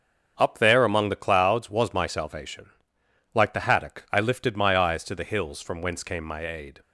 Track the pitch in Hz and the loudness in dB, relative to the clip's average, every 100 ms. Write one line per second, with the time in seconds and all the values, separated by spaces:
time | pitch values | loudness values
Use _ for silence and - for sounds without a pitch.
0 | _ _ _ - 127 - 110 123 117 104 | _ _ _ 0 0 4 6 6 6 2
1 | 104 95 - 95 92 117 - 107 110 98 | 0 -2 2 4 4 2 -2 -2 -2 0
2 | 82 - 76 78 69 - - _ _ _ | -2 -4 -8 -10 -14 -16 -20 _ _ _
3 | _ _ _ 113 104 98 117 104 73 - | _ _ _ 0 2 0 0 0 0 -18
4 | _ 104 110 123 127 101 101 92 87 80 | _ -2 0 -2 -4 0 2 2 2 -2
5 | - 92 82 107 80 73 - 87 90 85 | -8 -10 -6 -4 -6 -10 -12 -6 -6 -8
6 | - 87 78 78 82 82 71 69 _ | -8 -10 -8 -10 -10 -10 -14 -20 _